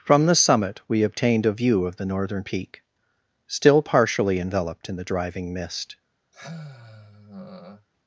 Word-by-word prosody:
From 145 +1 +5
the 175 - +5
summit 105 - +4
we 110 -1 +1
obtained 115 +1 0
a 110 - +4
view 110 -3 0
of 90 0 -8
the 95 - -7
northern 95 0 -5
peak, 95 0 -9 0.6
still 145 +1 +5
partially 100 -8 +1
enveloped 90 -2 -5
in 100 - -8
the 90 - -9
driving 90 -1 -6
mist. 85 -3 -8
95 Hz, 135 wpm, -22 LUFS, 90-115 Hz, 0.6 s, From